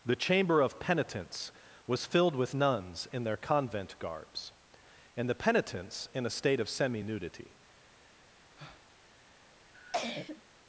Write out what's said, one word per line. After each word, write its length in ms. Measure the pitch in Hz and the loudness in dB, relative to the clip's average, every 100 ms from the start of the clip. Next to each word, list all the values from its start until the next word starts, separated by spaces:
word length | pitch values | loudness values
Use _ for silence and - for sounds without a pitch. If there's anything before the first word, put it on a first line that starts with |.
The 120 | 120 | 0
chamber 460 | 120 - 185 185 160 | 0 4 4 6 6
of 180 | 127 - | 4 0
penitence 720 | - 165 131 104 82 - - - - - | 0 0 0 -4 -8 -10 -10 -14 -20 -16
was 220 | - 123 - | -2 -2 2
filled 280 | 175 175 | 4 4
with 200 | 135 127 | 4 0
nuns 540 | 139 143 117 92 87 - | 4 2 2 -4 -10 -8
in 120 | 127 | -4
their 120 | 113 107 | -2 -4
convent 600 | - 147 127 104 92 - | 2 2 2 -4 -8 -8
garbs; 540 | 90 80 - - - - _ - - - - | -8 -8 -10 -12 -14 -18 _ -20 -20 -20 -12
and 140 | - 123 | -4 -2
the 80 | 120 | 0
penitents 720 | 220 233 - 95 92 - - | 2 2 0 -8 -8 -12 -6
in 120 | 135 120 | -4 -4
a 40 | |
state 280 | - 143 135 | 0 2 2
of 120 | 104 | 0
semi 340 | - 135 113 | 0 0 0
nudity. 540 | 101 107 85 - - - - - - - - - - - - - 143 - - - - - - - - - - - - - 233 - 185 311 - - | -4 -4 -6 -10 -18 -20 -20 -20 -20 -20 -20 -20 -20 -20 -20 -20 -20 -20 -20 -20 -20 -20 -20 -20 -20 -20 -20 -20 -4 -4 -2 -6 -10 -14 -16 -20